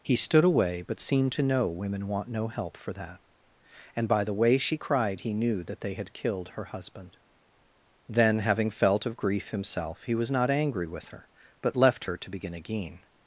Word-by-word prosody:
He 130 - +2
stood 155 +6 +7
away, 90 - +3
but - - -7
seemed 135 -1 +4
to 145 - 0
know 130 -2 +2
women 100 +3 -5
want 100 +1 -3
no 110 -2 -3
help 115 - -7
for - - -9
that. - - -13 0.7
And 115 -1 -1
by 105 -2 +3
the 105 0 -3
way 115 +5 +5
she 155 +4 +2
cried 115 - -1
he 110 - -4
knew 110 -3 -1
that - - -10
they - - -4
had - - -9
killed 90 -2 -4
her - - -9
husband. - - -9 0.9
Then, 110 -1 +4
having 110 +1 +1
felt 100 0 +2
of 120 -2 -4
grief 100 -2 -2
himself, 90 -5 -2
he 120 -3 -1
was 115 +3 -1
not 125 -1 +2
angry 140 - 0
with - - -11
her, - - -18 0.3
but - - -1
left 125 -2 +5
her 90 - -4
to 95 - -10
begin 95 -2 -8
again. 85 +1 -7
110 Hz, 205 wpm, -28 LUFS, 100-125 Hz, 0.9 s, stood